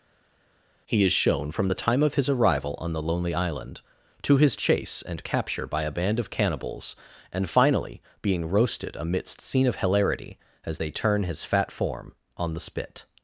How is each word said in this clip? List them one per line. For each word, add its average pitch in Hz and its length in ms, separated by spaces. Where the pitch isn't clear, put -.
He 104 180
is 90 80
shown 76 400
from 98 180
the 92 60
time 127 280
of 151 140
his 131 120
arrival 82 500
on 82 140
the 80 100
lonely 85 320
island 73 480
to 143 120
his 139 200
chase - 460
and 82 220
capture - 420
by 78 180
a 76 80
band 101 280
of 110 100
cannibals, 65 680
and 92 160
finally 110 540
being 87 260
roasted 104 480
amidst 85 440
scene 131 260
of 127 100
hilarity 90 600
as 82 140
they 80 140
turn 104 320
his 85 200
fat - 280
form 60 440
on 85 160
the 76 60
spit. - 460